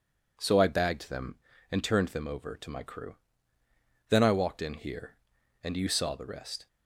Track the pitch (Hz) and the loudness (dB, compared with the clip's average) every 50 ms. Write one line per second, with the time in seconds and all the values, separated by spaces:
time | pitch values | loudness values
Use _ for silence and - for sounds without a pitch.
0 | _ _ _ _ _ _ _ _ - - 104 98 98 92 76 90 87 87 87 71 | _ _ _ _ _ _ _ _ 2 4 6 6 6 6 4 2 2 2 0 -4
1 | - - 65 64 65 64 - _ _ _ _ - _ _ - 98 - - 110 101 | -6 -8 -8 -6 -6 -8 -10 _ _ _ _ -20 _ _ -2 -2 0 4 4 4
2 | 92 82 - - 76 71 73 73 - 76 - - - - - 67 71 - - - | 4 2 -2 -6 -4 -4 -8 -6 -8 -10 -10 -10 -10 -10 -10 -10 -10 -10 -12 -12
3 | - - - _ _ _ _ _ _ _ _ _ _ _ _ _ _ _ _ _ | -12 -12 -14 _ _ _ _ _ _ _ _ _ _ _ _ _ _ _ _ _
4 | _ _ 110 110 117 113 101 95 92 85 - - 80 78 73 - - 73 62 - | _ _ 4 6 6 6 4 4 2 -2 -2 -6 -8 -8 -8 -8 -10 -8 -8 -8
5 | - - _ _ _ _ _ _ _ _ _ _ - 85 87 92 95 92 - - | -10 -14 _ _ _ _ _ _ _ _ _ _ -8 -4 -2 -2 0 0 0 0
6 | 90 76 69 69 67 - - - - - - - - _ _ _ _ | 0 -2 -4 -6 -8 -10 -10 -12 -10 -10 -12 -12 -12 _ _ _ _